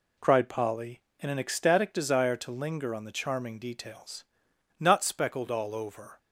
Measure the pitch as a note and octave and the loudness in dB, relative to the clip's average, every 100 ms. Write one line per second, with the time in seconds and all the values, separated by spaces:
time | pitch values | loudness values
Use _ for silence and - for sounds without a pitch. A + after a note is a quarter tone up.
0 | _ _ - C3+ B2 - A#2 A2+ A#2+ B2 | _ _ 6 6 4 -2 -2 -2 -10 -14
1 | _ _ C#3+ C#3 B2+ - E3 F3+ G#3+ F3+ | _ _ -6 -4 -4 2 4 4 4 -4
2 | C#3+ C3 B2+ B2 - B2 D3+ D#3+ C3 A2 | 2 2 2 0 -6 -8 -6 -6 -6 -8
3 | G#2+ - D3 C3 A#2+ A2 A#2+ A#2+ A#2 G#2+ | -8 -6 -4 -4 -4 -8 -10 -10 -14 -16
4 | - - _ _ _ _ _ _ D#3+ G3 | -16 -18 _ _ _ _ _ _ 4 4
5 | - - C3+ C3+ A#2+ A#2 G#2+ A2 G#2+ G#2 | 2 -2 -2 -2 -4 -4 -4 -6 -8 -12
6 | G2+ - _ | -20 -20 _